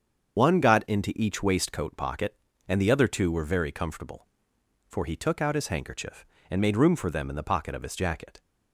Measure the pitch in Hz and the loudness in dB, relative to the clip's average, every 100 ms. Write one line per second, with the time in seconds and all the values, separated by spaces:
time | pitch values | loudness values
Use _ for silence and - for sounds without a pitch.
0 | _ _ _ - 139 180 135 107 - 104 | _ _ _ 2 4 6 6 4 4 0
1 | 98 - 107 - 98 92 - - 76 - | 0 -2 -2 0 0 0 0 -4 -6 -6
2 | 65 62 87 _ _ _ - 98 98 139 | -6 -4 -6 _ _ _ -2 2 4 4
3 | 117 - 90 82 78 90 76 - 82 - | 4 2 0 0 0 -2 -2 -4 -6 -6
4 | - - _ _ _ _ _ _ _ - | -12 -14 _ _ _ _ _ _ _ -6
5 | 82 80 156 165 147 147 - 80 - - | -6 -2 -2 -2 -2 -2 -4 -6 -6 -12
6 | - - - _ _ 90 104 104 160 170 | -12 -14 -20 _ _ 0 0 4 4 2
7 | 90 76 67 71 - 90 - 67 65 - | -2 -4 -4 -6 -2 -4 -4 -10 -10 -4
8 | 90 76 - - _ _ _ | -4 -4 -10 -20 _ _ _